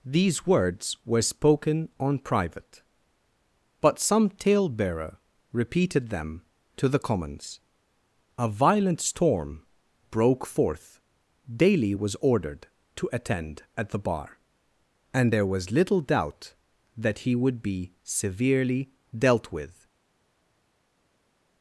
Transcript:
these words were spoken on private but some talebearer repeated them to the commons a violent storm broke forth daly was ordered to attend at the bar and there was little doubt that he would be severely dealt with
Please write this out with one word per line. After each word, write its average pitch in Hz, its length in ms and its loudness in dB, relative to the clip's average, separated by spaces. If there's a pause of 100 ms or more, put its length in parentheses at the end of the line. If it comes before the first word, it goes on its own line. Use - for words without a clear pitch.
these 160 440 0
words 104 580 0
were 113 160 2
spoken 151 680 0 (100)
on 139 180 0
private - 640 -4 (1000)
but - 180 4
some 208 320 2
talebearer 110 880 -2 (320)
repeated 131 580 0
them 80 320 -8 (360)
to 135 120 0
the 139 80 0
commons 82 640 -6 (760)
a 120 120 -2
violent 120 520 2
storm 80 680 -2 (420)
broke 123 380 2
forth - 520 -4 (480)
daly 123 460 2
was 101 300 -2
ordered 92 460 0 (280)
to - 160 -4
attend 85 520 -6 (120)
at 113 140 -6
the 104 100 -4
bar 82 400 -6 (720)
and 123 200 4
there 104 160 2
was 95 240 -2
little 180 300 2
doubt 110 520 -4 (420)
that 110 260 -2
he 123 140 2
would 123 280 0
be 92 400 -4
severely 127 880 -2 (260)
dealt 120 340 4
with 73 320 -10 (1800)